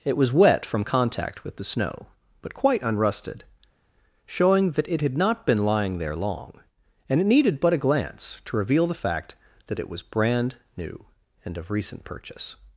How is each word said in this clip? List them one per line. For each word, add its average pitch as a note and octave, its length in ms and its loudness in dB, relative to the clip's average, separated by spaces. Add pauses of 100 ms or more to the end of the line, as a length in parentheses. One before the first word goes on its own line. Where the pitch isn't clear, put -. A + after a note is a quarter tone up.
It C#3 140 -2
was B2+ 160 2
wet D#3 320 6
from G#2 180 -2
contact - 600 -2
with - 140 -10
the G2+ 60 -10
snow, - 440 -4 (340)
but - 140 -12
quite C4+ 260 2
unrusted, G#2+ 640 -2 (800)
showing F#3+ 460 2
that D3+ 180 -2
it D#3+ 100 -2
had C#3 180 0
not G#3 280 0
been A2 180 4
lying G#2 360 0
there D#2 180 -4
long, F2+ 420 -6 (480)
and C#3 140 2
it G3 60 2
needed A3+ 340 4
but E3+ 120 4
a E3 40 0
glance C3 680 -2
to - 140 -4
reveal C3+ 300 2
the E3+ 60 -2
fact E2+ 420 -4 (320)
that - 120 -4
it - 100 -8
was F2 120 -10
brand A#2+ 560 0 (180)
new - 300 -8 (400)
and E2+ 120 -6
of E2+ 140 -8
recent G#2 320 -4
purchase. - 540 -14 (180)